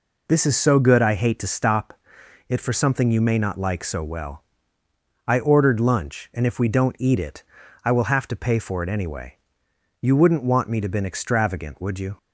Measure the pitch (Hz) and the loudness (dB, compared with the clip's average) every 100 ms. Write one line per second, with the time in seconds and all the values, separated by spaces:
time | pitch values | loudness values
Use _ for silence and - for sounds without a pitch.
0 | _ _ - 160 151 127 151 139 127 123 | _ _ -2 0 2 2 4 4 6 6
1 | 113 101 120 110 - - 113 107 - - | 4 2 0 -2 -6 -2 0 0 -4 -20
2 | _ - - - _ 123 - - 143 131 | _ -20 -20 -20 _ -4 -2 0 0 2
3 | 123 113 113 113 104 87 95 90 - 90 | 2 2 2 0 -2 -2 -4 -4 -6 -6
4 | 78 82 73 73 _ _ _ _ _ _ | -6 -8 -10 -14 _ _ _ _ _ _
5 | _ _ - 123 143 147 139 113 120 120 | _ _ -2 0 4 4 4 2 2 0
6 | 71 - - - 123 - 117 131 131 - | -2 -12 -12 -4 -4 0 0 2 0 -2
7 | 131 117 76 - _ - - - 123 123 | 0 0 -2 -10 _ -20 -20 -8 -2 0
8 | 107 139 - 107 123 117 - 92 87 104 | 2 -2 -2 -6 -2 -2 -2 -6 -4 -4
9 | 87 67 64 _ _ _ _ _ _ _ | -4 -8 -14 _ _ _ _ _ _ _
10 | 120 135 170 160 123 127 - 113 101 101 | 0 4 4 2 2 0 0 -4 -2 -4
11 | 95 - - 117 107 90 78 71 95 95 | -4 -6 -2 0 0 -2 -10 -8 -8 -6
12 | 95 98 _ | -8 -10 _